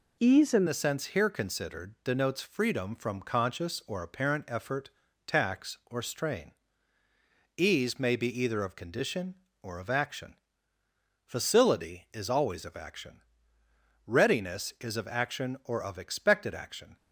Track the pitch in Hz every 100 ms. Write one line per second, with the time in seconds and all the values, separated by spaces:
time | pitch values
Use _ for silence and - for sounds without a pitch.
0 | _ _ 240 277 294 220 170 143 147 139
1 | - - 214 - 98 - 85 82 92 -
2 | - 127 135 135 - - 226 135 95 113
3 | 117 98 - 120 120 - 170 - - 98
4 | 85 - 139 147 - 117 - 135 - _
5 | _ _ - 156 104 98 - - _ 120
6 | - - 160 101 80 _ _ _ _ _
7 | _ _ _ _ _ - 190 160 123 -
8 | 127 120 120 120 123 107 98 - 87 107
9 | 139 185 185 185 _ _ - 87 95 135
10 | 143 - - - _ _ _ _ _ _
11 | _ _ _ 123 - 220 247 110 82 87
12 | _ 113 98 131 131 82 82 85 78 -
13 | - - _ _ _ _ _ _ _ _
14 | - 127 220 147 92 92 - - 120 110
15 | 98 120 120 - 127 131 - 117 98 95
16 | 90 - - 208 110 87 - - - -
17 | _